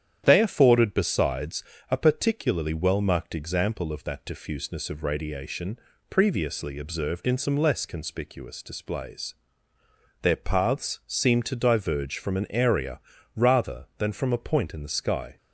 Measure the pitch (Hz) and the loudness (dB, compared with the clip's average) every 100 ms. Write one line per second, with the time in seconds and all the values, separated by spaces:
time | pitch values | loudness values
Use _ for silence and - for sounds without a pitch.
0 | _ _ - 170 220 - 131 120 113 - | _ _ 6 6 6 6 8 8 6 2
1 | 87 - 76 65 73 - - - _ 135 | 0 2 2 0 -4 -8 -12 -20 _ 2
2 | 160 151 226 220 127 90 78 80 92 98 | 4 4 -2 0 0 0 -2 0 2 2
3 | 101 87 - 80 78 87 101 110 82 76 | 2 0 -2 -8 -2 0 0 -2 -4 -4
4 | - 71 - 82 - 73 - 80 - 76 | -6 -8 -10 -10 -6 -6 -6 -8 -8 -6
5 | 76 76 76 69 69 - 87 113 _ _ | -4 -2 -4 -8 -8 -8 -6 -8 _ _
6 | _ - 208 123 73 - 73 69 76 80 | _ 0 0 0 -4 -6 -8 -8 -8 -4
7 | 73 87 123 127 - 143 156 120 - 82 | -4 -2 -2 -2 -2 0 0 -2 -6 -8
8 | - - 76 - 62 - - - - 78 | -8 -10 -10 -12 -14 -14 -14 -14 -8 -6
9 | 64 50 - _ _ _ _ _ _ _ | -6 -12 -14 _ _ _ _ _ _ _
10 | _ _ 90 82 - 92 101 139 - - | _ _ 0 0 2 2 2 0 -4 -12
11 | _ - 127 120 - 120 123 113 90 73 | _ 0 2 2 0 0 2 2 0 -2
12 | 71 - - 95 104 113 123 90 65 64 | -4 -6 -4 -2 -2 0 2 2 -2 -10
13 | _ - _ - 120 127 - 60 - _ | _ -20 _ 0 4 4 0 -10 -14 _
14 | 107 - 131 120 - 147 85 78 73 - | -4 -2 -2 -2 0 -2 0 -6 -8 -4
15 | - 78 58 - _ | -2 -2 -4 -16 _